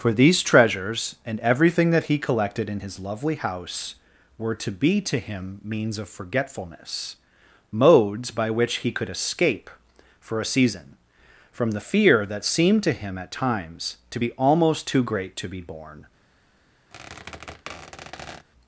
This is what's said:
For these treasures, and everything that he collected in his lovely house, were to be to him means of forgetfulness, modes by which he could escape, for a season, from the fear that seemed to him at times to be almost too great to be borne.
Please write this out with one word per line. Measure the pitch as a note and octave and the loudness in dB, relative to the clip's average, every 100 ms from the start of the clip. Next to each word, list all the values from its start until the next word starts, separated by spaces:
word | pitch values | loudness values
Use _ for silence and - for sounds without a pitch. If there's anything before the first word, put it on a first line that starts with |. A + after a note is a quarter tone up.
For | A#2+ | 2
these | G#2+ C#3+ F3+ | 6 6 6
treasures, | - D3 A2+ G2 F#2+ A2+ - - - | 6 8 8 2 -6 -6 -8 -10 -10
and | G#2+ | -2
everything | A#2 B2 E3+ E3+ E3+ | 0 4 4 4 2
that | E3 | 2
he | - D3 | 2 -2
collected | - A#2 G2+ - G#2 | 0 0 0 -2 -4
in | G2+ | -6
his | G2+ F#2+ | -8 -10
lovely | F#2+ G#2+ D3 | -10 -6 -4
house, | D3+ G#2 F#2 F2 - - - _ _ _ - | -4 -6 -6 -10 -12 -12 -16 _ _ _ -8
were | A2+ | -6
to | A2+ - | -4 -6
be | F#2+ D3+ G3+ | 0 2 2
to | F#3+ B2 | -2 -6
him | G2+ G2 F#2 G2 | -4 -8 -8 -12
means | G#2 A2 A2 G#2 | -8 -4 -4 -6
of | G#2 | -10
forgetfulness, | - F#2 C3 C#3 - F2+ D#2+ - - - - _ _ _ _ _ | -14 -4 -4 -4 -10 -12 -14 -14 -12 -12 -16 _ _ _ _ _
modes | G#2+ C#3 D#3 G2+ G#2 A#2+ | 4 8 8 6 -4 -8
by | A2+ A2 | -4 -2
which | A2+ A#2 - | 0 0 0
he | B2 | -4
could | - G2 | -4 -6
escape, | F#2 - - F3 G2+ - - _ _ _ _ | -6 -8 0 0 0 -10 -20 _ _ _ _
for | - A2 | -8 -6
a | |
season, | G#2 C3+ B2+ F#2+ C2+ - _ _ _ - _ | -2 2 2 0 -16 -20 _ _ _ -20 _
from | - A#2 | -4 -2
the | G3+ | -2
fear | - G#3 G3+ A2+ C#3 | 0 4 6 6 4
that | G#2 | -6
seemed | - - F3 G#3+ | -4 2 4 4
to | F#3 | 2
him | A#2+ G2+ F#2 | -2 -6 -8
at | F2+ | -10
times | - C3 A2 E2 E2 - - _ | -4 -2 -2 -6 -12 -12 -12 _
to | A#2 | -4
be | A#2+ | -4
almost | - C3 E3 D#3+ D3+ - | 0 2 4 4 2 0
too | C#3 | 0
great | A#2 G#2 F#2 - | 2 -4 -6 -10
to | F#2 | -10
be | F#2 | -10
borne. | F2 D#2+ D#2 D2+ - _ _ _ _ _ _ _ _ - - - - - - D#2+ - D#2 D#2 - - - - - _ _ | -12 -14 -16 -18 -20 _ _ _ _ _ _ _ _ -20 -18 -18 -16 -16 -16 -16 -16 -16 -18 -18 -16 -16 -14 -16 _ _